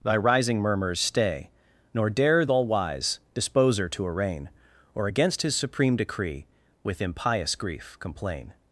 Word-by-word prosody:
thy 110 Hz, +1 st, +3 dB
rising 120 Hz, +1 st, +3 dB
murmurs 95 Hz, -4 st, 0 dB
stay, -, -, +1 dB, 0.4 s
Nor 110 Hz, -1 st, +1 dB
dare 150 Hz, +9 st, +4 dB
th' 140 Hz, -, -1 dB
All 130 Hz, -2 st, +3 dB
wise 110 Hz, -, -1 dB
Disposer 125 Hz, -8 st, +2 dB
to 100 Hz, -, -4 dB
arraign, 90 Hz, -4 st, -4 dB, 0.4 s
Or 105 Hz, -2 st, -2 dB
against 135 Hz, -, +2 dB
his 155 Hz, -5 st, +1 dB
supreme 135 Hz, -3 st, +1 dB
decree 95 Hz, -9 st, -5 dB, 0.4 s
With 100 Hz, 0 st, -4 dB
impious 90 Hz, -4 st, -1 dB
grief -, -, -9 dB
complain. -, -, -8 dB
110 Hz, 145 wpm, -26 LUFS, 95-130 Hz, 0.4 s, dare